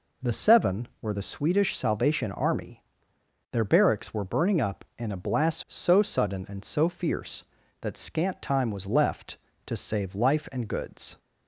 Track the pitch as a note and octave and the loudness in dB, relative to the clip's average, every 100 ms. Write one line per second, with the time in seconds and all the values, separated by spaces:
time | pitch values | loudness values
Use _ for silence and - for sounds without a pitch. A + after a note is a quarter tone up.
0 | _ _ B2 A2+ - A3+ A2+ F#2+ A#2 _ | _ _ -2 2 6 6 4 -2 -8 _
1 | A2 G2+ - - D3 F#3 F#3+ - A#2 G#2+ | -4 -2 -4 -2 0 2 0 0 -2 2
2 | C3 D#3 G#2 - D3+ C3+ F2+ A#2 _ _ | 0 0 -4 -2 -2 -2 -6 -18 _ _
3 | _ _ _ _ _ A#2+ G#2 F3+ F#3+ G#2+ | _ _ _ _ _ -2 2 4 4 2
4 | - G#2+ F#2 B2+ F#3+ F#3+ G#2 F#2 - - | -2 -4 -2 0 2 2 0 -4 -16 -8
5 | A#2 F#2+ G2 A#2 D#3+ - - - - F#3+ | -6 -4 -2 0 2 0 -4 -2 4 4
6 | G#3 - G2+ F#2+ F#2+ G2 - - E3 - | 4 0 0 -2 -6 -6 -4 0 0 0
7 | E3 E2 - - - _ _ _ A2 - | -2 -2 -2 -6 -6 _ _ _ -6 -2
8 | - - F#3 - - C#3 A#2+ G2+ F#2+ B2+ | -2 0 -2 -2 -2 0 0 -2 0 2
9 | A2+ - - - _ _ - A2+ - G#2+ | 2 -2 -12 -16 _ _ -6 -2 0 0
10 | F#2+ G2 B2+ D3+ - B2+ A2 D#2+ C#2+ - | -2 0 2 2 -2 -8 -4 -4 -6 -4
11 | - - _ _ | -4 -4 _ _